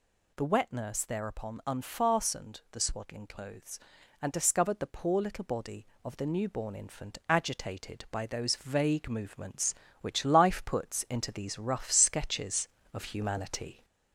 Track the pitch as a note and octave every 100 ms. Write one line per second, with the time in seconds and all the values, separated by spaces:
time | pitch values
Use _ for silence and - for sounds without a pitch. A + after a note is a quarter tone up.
0 | _ _ _ - C#3+ G#3+ - B2 G#2+ G#2+
1 | - A2+ G#2+ - A2 A2+ - B2+ - -
2 | A#3 A3+ - - G#2 A2 _ A2+ - G#2+
3 | G#2 G#2 G2+ - G2+ G#2+ - - - -
4 | - _ C#3+ E3 - - F3+ G#3 - -
5 | E3+ F#3+ G#3 - G3 A#2 A2 G#2 - _
6 | - - C#3+ F3 G#3 - A2 G2+ G2+ -
7 | G2+ - - E3 - C3 - F#2+ - -
8 | - A2+ A2 A#2+ A#2+ - C3+ C#3+ D3+ D3+
9 | C3 A2+ G2 - G2 - - - - _
10 | - - C#3 D#3+ F#3 - - A#2+ - -
11 | - A#2+ - G#2+ G2 - A2+ B2+ - -
12 | - D#3 - - G2 - - _ _ -
13 | - G#2 G#2 G2 F#2+ - F2+ - _ _
14 | _